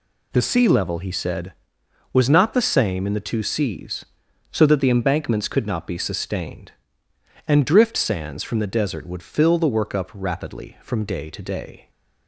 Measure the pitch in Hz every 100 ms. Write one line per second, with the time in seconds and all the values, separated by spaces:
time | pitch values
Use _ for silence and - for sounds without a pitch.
0 | _ _ _ 127 - 247 240 120 87 85
1 | 95 - - 87 90 _ _ _ _ _
2 | _ 131 120 160 214 254 - 147 107 92
3 | 98 104 - 113 107 - 139 92 - -
4 | - _ _ _ _ - 147 147 135 120
5 | 135 147 147 107 - - 104 87 - 87
6 | - 95 - 98 80 - - _ _ _
7 | _ _ _ - - 147 131 180 226 -
8 | - 90 76 69 - 113 101 113 101 78
9 | 85 87 - - 165 170 160 110 104 101
10 | 92 98 95 85 90 57 55 - - 117
11 | 101 85 78 - 95 95 58 - _ _
12 | _ _